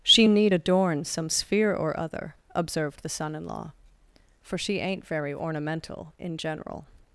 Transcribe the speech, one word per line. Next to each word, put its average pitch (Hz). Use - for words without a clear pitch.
'She -
need 208
adorn 180
some 160
sphere 208
or -
other,' 156
observed 156
the 160
son 156
in 156
law, -
for -
she 196
ain't 190
very 147
ornamental 156
in 170
general. -